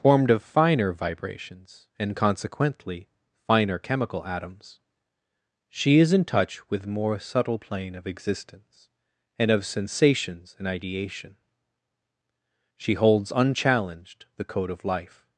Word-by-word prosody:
Formed 135 -2 +6
of 110 -2 +4
finer 155 - +3
vibrations 85 +1 -9
and 100 -1 -3
consequently 100 -2 -2 0.4
finer 105 -5 +3
chemical 120 +2 -4
atoms 90 +2 -10 0.9
she 145 +2 +5
is 165 +1 +6
in 190 -2 +5
touch - - -1
with 100 0 -4
more 105 0 -2
subtle 120 -1 -2
plane 95 -4 -9
of 90 - -15
existence 95 -9 -8 0.5
and 115 -1 +2
of 105 -3 +3
sensations 100 - 0
and 95 -1 -6
ideation. 95 0 -7 1.4
She - - -1
holds 110 -2 +4
unchallenged 125 -9 0
the - - -6
code 95 -1 -4
of 90 0 -11
Life." 90 -2 -6
100 Hz, 120 wpm, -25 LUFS, 90-120 Hz, 1.4 s, Formed